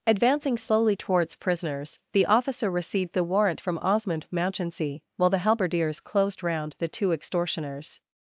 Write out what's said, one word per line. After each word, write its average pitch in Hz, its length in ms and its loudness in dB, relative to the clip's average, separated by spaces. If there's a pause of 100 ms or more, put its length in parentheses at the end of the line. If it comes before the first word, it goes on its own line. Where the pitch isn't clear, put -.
Advancing 240 500 2
slowly 220 380 2
towards 180 400 0
prisoners, 147 640 -4 (120)
the 196 140 4
officer 226 460 0
received 175 420 -2
the 180 100 2
warrant 180 380 0
from 170 160 -2
Osmond 190 540 0
Mounchensey, 170 720 -2 (140)
while 180 120 4
the 185 100 2
halberdiers 175 600 0
closed 196 420 -2
round 160 380 -4
the 165 80 -2
two 190 240 0
extortioners. 156 880 -4 (240)